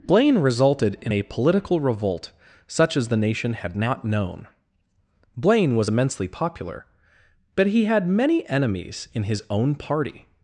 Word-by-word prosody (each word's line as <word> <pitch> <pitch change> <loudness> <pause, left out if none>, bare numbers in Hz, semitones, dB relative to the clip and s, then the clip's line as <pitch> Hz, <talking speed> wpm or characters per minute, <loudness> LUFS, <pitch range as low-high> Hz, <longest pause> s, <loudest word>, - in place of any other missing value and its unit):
Blaine 235 - +5
resulted 135 - +3
in 110 - -3
a 100 -1 0
political 175 - +1
revolt 105 - -2 0.4
such 160 0 +2
as 125 -5 -1
the 115 - +1
nation 110 +2 -1
had 90 -4 -8
not 120 +5 -2
known. 105 -4 -4 0.9
Blaine 180 - +3
was 110 -1 +1
immensely 115 -3 0
popular, 165 - -7 0.7
but 195 0 +4
he 220 +2 +3
had 210 -4 +2
many 270 - +2
enemies 120 -10 -3
in 110 - -3
his 105 0 -3
own 120 +9 +1
party. 145 +1 -5
130 Hz, 150 wpm, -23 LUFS, 110-175 Hz, 0.9 s, Blaine